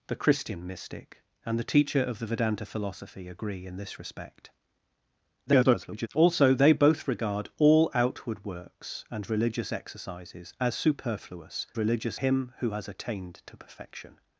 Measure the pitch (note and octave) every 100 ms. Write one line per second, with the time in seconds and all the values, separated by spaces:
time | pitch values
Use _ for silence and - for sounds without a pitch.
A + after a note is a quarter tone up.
0 | - B2 - C#3 - F2+ F2+ F#2 - F2+
1 | - - _ _ A#2 A2+ A2+ C#3+ C#3+ C#3
2 | B2+ G#2+ A2 A2+ A2+ G#2 A2 A2 G2+ -
3 | G2 F#2+ F2+ F2+ G#2+ F#2+ F#2 F2+ G2+ -
4 | - - F2 _ - _ _ _ _ _
5 | _ _ _ _ - C3+ B2 G#2 - G2
6 | A2+ D3 F3 - C3+ B2+ C#3+ D3 D3+ D3+
7 | - A#2+ A2 G2+ G#2 _ D3+ D#3 E3 B2+
8 | B2 - - G#2+ G2+ F2 F2 _ - -
9 | - A2 G2 G#2+ A#2 A2+ G#2+ A2 - -
10 | - F2+ F2 F2+ F2 _ B2 - D#3 C#3+
11 | B2 G#2 - F2 D#2+ - - A#2 G#2+ A#2
12 | A#2 G2+ C3 C3+ B2 - A#2+ G#2+ G2+ -
13 | - G#2 F2+ F2 - - - - - -
14 | - - _